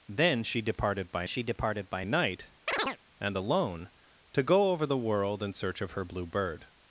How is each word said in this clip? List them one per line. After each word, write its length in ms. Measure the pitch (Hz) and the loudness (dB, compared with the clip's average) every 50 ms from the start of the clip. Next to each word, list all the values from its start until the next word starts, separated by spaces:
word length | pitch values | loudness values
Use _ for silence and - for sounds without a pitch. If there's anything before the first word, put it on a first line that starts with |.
| - - | -12 -6
Then 340 | 101 107 160 175 143 117 110 | 2 4 4 4 4 2 0
she 180 | - - 120 107 | 0 -2 0 0
departed 480 | 110 104 - 113 104 98 98 92 - | 0 0 2 0 0 0 0 -4 -4
by 160 | - 85 87 | -2 -4 -2
she 160 | 90 - 131 117 | -2 -2 -2 -2
departed 460 | 117 - - 117 110 104 104 98 - | -2 -2 0 0 -2 -2 -2 -4 -4
by 160 | 95 92 95 | -4 -4 -2
night, 480 | 98 127 170 165 104 90 - - - - - - 605 554 403 427 269 - - - - - - | 0 0 2 0 0 -2 -6 -12 -20 -20 -8 -4 -2 0 0 0 -2 -4 -8 -16 -20 -10 -4
and 160 | - - 98 | -4 -2 -2
alone, 540 | 95 92 110 151 196 170 107 87 82 90 - - - - - - - - - | 0 0 2 2 2 0 0 -4 -6 -10 -12 -16 -20 -20 -20 -20 -20 -20 -2
to 120 | - 143 131 | -2 0 4
go 260 | 131 175 196 202 190 | 6 6 6 6 4
over 160 | 180 156 156 | 2 0 0
the 120 | 139 139 131 | 0 0 0
world 440 | 117 110 104 101 98 101 104 101 | 2 2 2 2 2 0 0 -2
in 100 | 107 101 98 | -4 -4 -4
search 260 | - - 92 92 - | -2 -2 -2 -2 -2
of 120 | 101 90 | -6 -4
her 120 | - 98 95 | -4 -6 -6
Blue 220 | 92 87 92 90 | -4 -4 -6 -6
Bird. 400 | 85 - 101 98 90 78 71 - - - - - - | -2 0 0 0 0 -2 -8 -12 -20 -20 -20 -20 -20